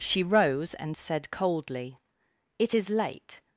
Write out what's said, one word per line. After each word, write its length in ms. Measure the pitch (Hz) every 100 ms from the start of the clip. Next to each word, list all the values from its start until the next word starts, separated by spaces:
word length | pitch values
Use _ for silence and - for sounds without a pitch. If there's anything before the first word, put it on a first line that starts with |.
She 220 | - 190
rose 500 | 180 214 165 135 165
and 240 | - 156 156
said 340 | - 156 143
coldly, 680 | - 185 165 147 127 123 131 _ _ _ _ _ -
"It 160 | 226
is 160 | 226 196
late. 520 | 214 180 - - - _